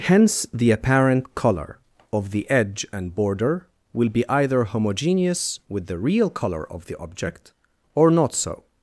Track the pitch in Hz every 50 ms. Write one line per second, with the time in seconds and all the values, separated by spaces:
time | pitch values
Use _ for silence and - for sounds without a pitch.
0 | - - 180 202 226 208 - - - - - 117 120 117 107 104 - 123 131 135
1 | 131 131 131 131 131 - _ - - 123 98 80 73 - - _ _ _ _ _
2 | _ _ - 104 101 98 98 104 - - 139 127 110 101 98 - - - - 101
3 | 92 90 87 107 104 101 101 - 113 135 165 180 - _ _ _ _ _ - 117
4 | 117 117 110 117 - - 135 143 143 131 131 127 117 101 - 113 107 104 98 -
5 | 143 170 185 185 180 180 180 - - - - - _ _ 98 101 87 92 90 85
6 | 98 143 196 233 220 175 - - - 101 87 78 - - - 87 85 - - -
7 | 87 85 90 - - 87 - - _ - _ _ _ _ _ _ _ _ _ 147
8 | 156 160 165 170 151 120 - - - 90 - - _ _ _ _